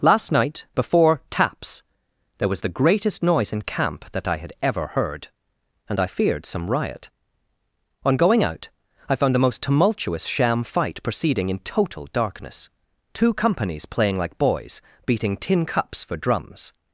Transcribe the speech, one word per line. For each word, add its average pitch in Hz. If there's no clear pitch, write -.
Last 185
night, 143
before 160
"taps," -
there 107
was 95
the 92
greatest 190
noise 160
in 107
camp 85
that 98
I 85
had 82
ever 98
heard, 76
and 98
I 92
feared 113
some 87
riot. 123
On 135
going 185
out, 82
I 139
found 131
the 127
most -
tumultuous 139
sham 120
fight 117
proceeding 113
in 95
total -
darkness, -
two 233
companies 107
playing 101
like 87
boys, 80
beating 110
tin 175
cups -
for -
drums. -